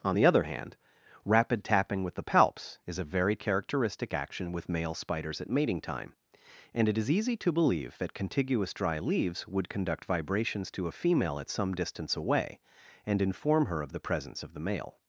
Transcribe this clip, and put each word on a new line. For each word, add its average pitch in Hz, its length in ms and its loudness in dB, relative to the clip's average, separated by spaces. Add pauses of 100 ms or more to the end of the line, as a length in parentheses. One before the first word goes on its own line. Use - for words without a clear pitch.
On 95 140 2
the 104 100 6
other 147 180 6
hand 78 340 -8 (480)
rapid 110 380 2
tapping 98 400 2
with 90 120 -4
the - 80 -6
palps - 560 2 (100)
is 85 120 -6
a 87 60 -2
very 92 300 2
characteristic 107 800 -2
action 87 400 -4
with 87 160 -6
male 82 260 -2
spiders 78 460 -6
at - 80 -8
mating 123 320 0
time, 55 320 -8 (600)
and 113 140 4
it 104 100 2
is 110 140 0
easy 220 240 2
to 185 160 0
believe 110 460 2
that 90 160 -6
contiguous 113 600 0
dry 82 260 0
leaves 104 460 -2
would 95 240 -2
conduct 87 360 -2
vibrations 95 680 -2
to 90 160 -4
a 82 60 -4
female 95 480 2
at 71 80 -10
some 95 240 0
distance 85 420 -4
away 104 460 -2 (440)
and 101 160 2
inform 147 440 2
her 82 180 -2
of 73 100 -8
the 82 80 -6
presence 71 440 -4
of 78 100 -14
the 78 60 -10
male. 90 400 -4 (100)